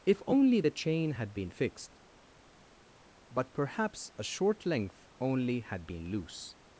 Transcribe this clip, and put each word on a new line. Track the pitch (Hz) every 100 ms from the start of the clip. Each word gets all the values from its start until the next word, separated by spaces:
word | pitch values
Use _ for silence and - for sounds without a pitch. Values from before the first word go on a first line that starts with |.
If | - 202 -
only | 269 269 233
the | 156
chain | - 160 160 160
had | 127 107
been | 101 90
fixed! | - 127 - - - - - - - - - - - - - - - -
But | 120 127
perhaps | - 139 - 214 - - -
a |
short | 107 - 190 214 180
length | 143 98 - - -
only | 131 131 123 123
had | 110 95 82
been | 85 85
loose. | 104 82 - - - -